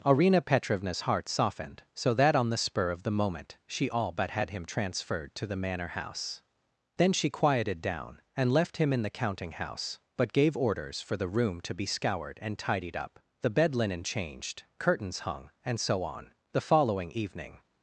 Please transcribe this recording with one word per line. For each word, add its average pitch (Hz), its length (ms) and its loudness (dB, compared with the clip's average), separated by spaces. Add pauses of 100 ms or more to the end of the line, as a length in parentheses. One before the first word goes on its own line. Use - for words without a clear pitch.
Arina 139 380 6
Petrovna's 98 600 0
heart - 280 0
softened 98 560 -2 (100)
so - 200 2
that 139 220 6
on 120 160 4
the 113 60 0
spur 90 340 0
of 87 120 -4
the 110 80 0
moment 101 460 0 (100)
she - 240 -2
all 110 220 -2
but 92 180 -2
had 107 200 -2
him 92 140 -6
transferred 90 720 -4
to - 100 -6
the 98 120 -4
manor 90 320 -2
house. - 520 -8 (560)
Then 185 140 4
she 160 180 0
quieted 110 520 2
down, 78 400 -6 (140)
and 127 180 2
left 165 240 2
him 147 160 4
in 120 100 0
the 104 60 -2
counting 95 440 -4
house, - 460 -8 (160)
but 120 180 0
gave 147 240 4
orders 90 440 -2
for - 160 -4
the 92 100 0
room 98 340 0
to - 140 -8
be 98 100 -4
scoured 87 560 -4
and 107 180 -6
tidied 90 380 -2
up, - 220 -8 (220)
the 127 80 0
bed 147 260 2
linen 98 280 0
changed, 78 600 -6 (160)
curtains 107 420 -2
hung, 71 300 -6 (140)
and 120 140 -2
so 98 240 0
on. - 280 -8 (220)
The 131 80 2
following 107 500 4
evening 78 480 -8 (240)